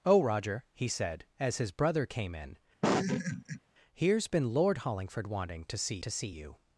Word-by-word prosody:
"Oh, 195 Hz, +1 st, +9 dB
Roger!" 105 Hz, +2 st, -1 dB
he 125 Hz, -, -2 dB
said, 85 Hz, -6 st, -2 dB
as 130 Hz, -3 st, 0 dB
his 115 Hz, -7 st, -1 dB
brother 150 Hz, -, +2 dB
came 100 Hz, -7 st, -5 dB
in, 75 Hz, -4 st, -12 dB, 1.4 s
"here's 200 Hz, +8 st, +3 dB
been 135 Hz, -10 st, +2 dB
Lord 185 Hz, +7 st, +5 dB
Hollingford 105 Hz, -4 st, -4 dB
wanting 90 Hz, -5 st, -5 dB
to 115 Hz, -, -6 dB
see 105 Hz, 0 st, -1 dB
to 90 Hz, -, -6 dB
see 110 Hz, 0 st, -3 dB
you." 75 Hz, -5 st, -14 dB
110 Hz, 170 wpm, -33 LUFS, 95-145 Hz, 1.4 s, Oh